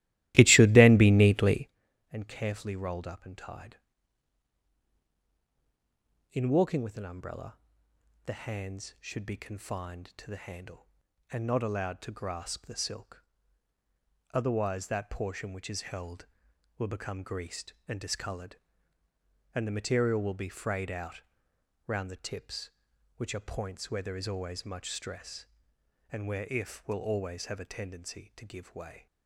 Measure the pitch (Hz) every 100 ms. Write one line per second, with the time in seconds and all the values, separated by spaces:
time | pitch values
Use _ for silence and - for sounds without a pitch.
0 | _ _ _ - 120 - 110 113 117 110
1 | 104 101 101 98 101 104 - _ _ _
2 | _ 110 104 - 107 104 107 95 95 87
3 | 87 85 95 92 - - 107 - _ _
4 | _ _ _ _ _ _ _ _ _ _
5 | _ _ _ _ _ _ _ _ _ _
6 | _ _ _ 139 123 151 185 151 113 107
7 | 95 90 - 80 85 - _ _ _ _
8 | _ _ - 104 - 104 95 95 - -
9 | - 117 101 101 - 104 - 98 90 87
10 | 90 - - 98 - 90 92 82 _ _
11 | _ _ _ 120 117 123 113 104 92 90
12 | - 107 98 87 - - - - - 104
13 | - - _ _ _ _ _ _ _ _
14 | _ _ _ 131 123 113 104 95 - 104
15 | 101 - 101 95 104 95 - 101 - 95
16 | 87 87 - _ _ _ _ _ 110 101
17 | - 95 95 95 85 - - - - 104
18 | 87 - 110 90 90 - _ _ _ _
19 | _ _ _ _ _ 123 107 104 - 123
20 | 120 110 101 95 95 - 113 98 92 90
21 | 85 - _ _ _ _ _ _ - 104
22 | 92 92 - 98 - - - _ _ _
23 | _ _ 120 104 - - 98 92 - 104
24 | 95 92 101 95 90 90 104 92 - -
25 | - - - - - _ _ _ _ _
26 | _ 110 101 101 107 127 113 - - 101
27 | 107 104 92 87 - 101 92 - 95 90
28 | 82 - 92 - 107 - - 87 82 -
29 | _ _